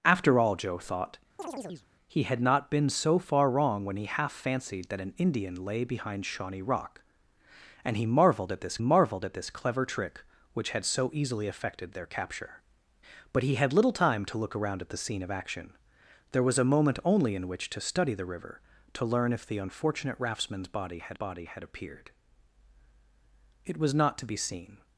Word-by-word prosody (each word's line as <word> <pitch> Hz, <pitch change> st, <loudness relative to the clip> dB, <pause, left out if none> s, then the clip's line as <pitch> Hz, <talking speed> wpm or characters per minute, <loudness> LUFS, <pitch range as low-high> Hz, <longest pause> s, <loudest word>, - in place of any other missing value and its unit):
After 150 Hz, -8 st, +7 dB
all, 110 Hz, -4 st, +4 dB
Joe 90 Hz, 0 st, -4 dB
thought, 90 Hz, 0 st, -6 dB, 0.9 s
he -, -, +1 dB
had 130 Hz, -2 st, -1 dB
not 140 Hz, +3 st, +4 dB
been 145 Hz, -1 st, +3 dB
so 160 Hz, +5 st, +4 dB
far 140 Hz, -6 st, +4 dB
wrong 125 Hz, -7 st, +2 dB
when 100 Hz, 0 st, -4 dB
he 105 Hz, -, -5 dB
half 145 Hz, +8 st, -1 dB
fancied 130 Hz, -9 st, -4 dB
that 100 Hz, -1 st, -5 dB
an 95 Hz, +1 st, -8 dB
Indian 115 Hz, -, 0 dB
lay 100 Hz, +6 st, -3 dB
behind 105 Hz, -5 st, -5 dB
Shawnee 95 Hz, 0 st, -6 dB
Rock, 95 Hz, -, -3 dB, 0.8 s
and 125 Hz, -, 0 dB
he 115 Hz, +2 st, 0 dB
marveled 120 Hz, -, +5 dB
at 95 Hz, -, -5 dB
this -, -, -5 dB
marveled 130 Hz, -, +5 dB
at -, -, -6 dB
this -, -, -6 dB
clever -, -, -1 dB
trick -, -, -6 dB, 0.3 s
which -, -, -3 dB
had -, -, -3 dB
so 130 Hz, -1 st, +2 dB
easily 125 Hz, -8 st, -2 dB
effected 100 Hz, -, -7 dB
their -, -, -9 dB
capture. -, -, -7 dB, 0.7 s
But 130 Hz, -, +2 dB
he 135 Hz, +1 st, +2 dB
had 140 Hz, 0 st, +3 dB
little 230 Hz, +7 st, +6 dB
time 125 Hz, -, +3 dB
to -, -, -6 dB
look 110 Hz, -2 st, -4 dB
around 100 Hz, -3 st, -3 dB
at 90 Hz, -, -10 dB
the -, -, -8 dB
scene 100 Hz, -6 st, -4 dB
of 90 Hz, -, -8 dB
action. 95 Hz, -2 st, -7 dB, 0.5 s
There 130 Hz, -, +3 dB
was 130 Hz, +1 st, +4 dB
a 125 Hz, -, +5 dB
moment 145 Hz, 0 st, +4 dB
only 175 Hz, -, +4 dB
in 90 Hz, -1 st, -5 dB
which 90 Hz, 0 st, -6 dB
to -, -, -6 dB
study 180 Hz, -10 st, +1 dB
the 95 Hz, -2 st, -6 dB
river 90 Hz, -2 st, -11 dB, 0.3 s
to -, -, -2 dB
learn 120 Hz, +1 st, +2 dB
if 115 Hz, -, -5 dB
the 105 Hz, -, -5 dB
unfortunate 135 Hz, +8 st, -3 dB
raftsman's 105 Hz, -5 st, -3 dB
body 90 Hz, -3 st, -7 dB
had -, -, -12 dB
body 90 Hz, -5 st, -8 dB
had -, -, -13 dB
appeared. -, -, -14 dB, 1.5 s
It -, -, -6 dB
was 150 Hz, -3 st, +2 dB
not 150 Hz, -1 st, +4 dB
to 125 Hz, -, -7 dB
be 110 Hz, -2 st, -5 dB
seen. 95 Hz, +1 st, -5 dB
115 Hz, 190 wpm, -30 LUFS, 95-140 Hz, 1.5 s, After